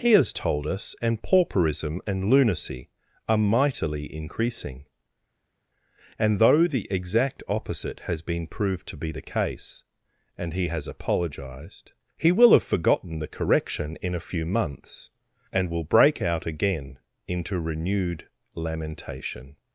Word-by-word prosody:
He 240 -1 +5
has 150 - +6
told 75 0 0
us 95 +6 -2
and 115 -2 -1
pauperism 85 - +2
and 95 0 -1
lunacy 110 - +3 0.4
are 110 - +3
mightily 105 - +2
increasing, 80 - -3 1.3
and 105 -2 +2
though 150 +9 +7
the 130 - -2
exact 105 +8 0
opposite - - -3
has 85 -3 -2
been 85 -1 -4
proved 95 -4 -3
to - - -7
be 80 - -4
the 80 0 -7
case - - -3 0.5
and 85 -2 -5
he 90 0 0
has 85 -4 -3
apologized, 70 -3 -5 0.2
he 165 +1 +5
will 235 +4 +8
have - - +7
forgotten 80 -1 +1
the 75 - -4
correction 80 +2 0
in 90 -1 -2
a 85 - -2
few 85 -1 -4
months, 85 - -3 0.4
and 95 -2 +1
will 85 -1 -2
break 130 - +5
out 85 -2 -1
again 75 -5 -2 0.3
into 90 +2 -2
renewed 85 +1 -2 0.3
lamentation. 75 -4 -6
85 Hz, 135 wpm, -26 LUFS, 80-110 Hz, 1.3 s, will